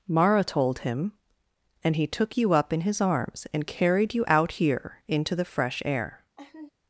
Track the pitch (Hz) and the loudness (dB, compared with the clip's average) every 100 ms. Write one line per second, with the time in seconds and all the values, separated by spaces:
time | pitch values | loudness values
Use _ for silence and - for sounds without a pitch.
0 | - 160 185 214 180 156 131 127 131 120 | 0 4 6 4 2 2 0 0 -4 -2
1 | 196 _ _ _ _ _ _ _ 165 156 | -4 _ _ _ _ _ _ _ -2 0
2 | 151 - 220 - 220 156 - 165 180 208 | -2 -2 -2 0 4 2 2 -2 -2 0
3 | 190 147 - - - 147 147 - 175 185 | 0 0 -4 -10 -8 -6 -6 0 2 2
4 | 220 233 226 156 165 - 160 123 - - | 0 -2 2 2 0 0 0 0 -6 -18
5 | - 151 156 170 180 - 123 - 143 135 | -4 -2 0 -4 -4 -4 -4 -4 -4 -4
6 | 95 - _ - 285 320 294 _ | -4 -10 _ -20 -20 -20 -20 _